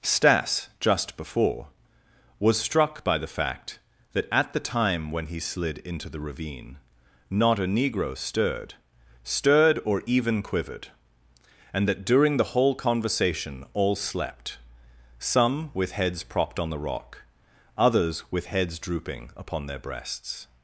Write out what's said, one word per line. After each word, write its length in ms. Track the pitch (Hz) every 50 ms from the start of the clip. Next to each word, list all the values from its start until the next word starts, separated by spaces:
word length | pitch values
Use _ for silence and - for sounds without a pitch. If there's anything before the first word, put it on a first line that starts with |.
| -
Stas, 640 | - - - 156 147 127 87 - - - - - - _ _
just 360 | - 110 98 87 - - -
before, 520 | - - - - 117 113 85 58 58 58 - _ _ _ _ _ _ _ _ _ _ _ _ _ _
was 200 | 101 110 110 -
struck 440 | - - - 160 151 151 - - _
by 160 | 92 82 78
the 80 | 73
fact 500 | 73 - - 78 67 64 - - - - - _ _ _ _ _ _ _
that 140 | 101 - -
at 200 | 113 127 143 -
the 80 | - 165
time 520 | - - - 120 113 98 90 85 78 76
when 160 | 78 82 80
he 120 | 78 85 82
slid 380 | - - - 90 85 80 76 -
into 300 | - 87 87 80 - 73
the 100 | 76 78
ravine 580 | 73 76 69 76 80 78 69 62 55 57 65 - _ _ _ _ _ _ _ _ _ _
not 300 | 95 104 113 113 113 104
a 140 | 95 92 98
negro 440 | 113 135 135 113 101 80 67 67
stirred 560 | - - - - 110 107 90 67 57 52 - - _ _ _ _ _ - - - - _
stirred 560 | - - - - 139 143 151 160 160 151 - -
or 160 | 110 101 95 -
even 340 | 117 123 127 117 117 113 104
quivered, 460 | 98 - - 87 78 71 64 55 - - _ _ _ _ _ _ _ _ _ _ _ _ _ _ - -
and 160 | - 95 101
that 160 | 98 92 87 95
during 340 | 104 120 135 147 147 147
the 140 | 131 110 -
whole 220 | - 127 131 139 127
conversation 920 | - - 123 120 117 107 107 - - 101 90 85 - - 76 69 65 - - _
all 220 | 104 98 101 101
slept 640 | - - - - 90 76 64 - - - - - - - - - - - - - - - - - -
some 500 | - - - 127 120 120 139 151 160 143 -
with 160 | 95 92 90
heads 320 | - 104 95 90 87 82 -
propped 360 | - - 90 82 - - -
on 120 | 85 80
the 80 | 80 73
rock, 420 | 73 71 64 57 - - - - - _ _ _ _ _ _ _ _ _ _
others 460 | - 113 123 113 104 87 82 80 - - _
with 160 | - 87 82
heads 320 | - - 95 92 85 82 82
drooping 520 | - 87 87 82 - - 69 58 60 60 -
upon 300 | - - - - 78 71
their 120 | 71 69 65
breasts. 680 | - 67 65 60 - - - - - - - - - _ _ _